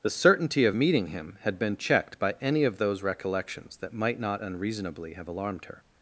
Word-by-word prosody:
The - - +1
certainty 160 -7 +5
of 105 - +3
meeting 135 - +3
him 80 +5 -11
had 105 -4 -3
been 105 -3 -1
checked - - +1
by - - +1
any 145 +3 +2
of 120 -8 +1
those 100 -2 -1
recollections 95 0 -4
that - - -10
might 115 +2 -2
not 100 -1 -3
unreasonably 95 -4 -6
have 90 -1 -14
alarmed 95 +1 -6
her. - - -17
100 Hz, 200 wpm, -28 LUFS, 95-115 Hz, -, certainty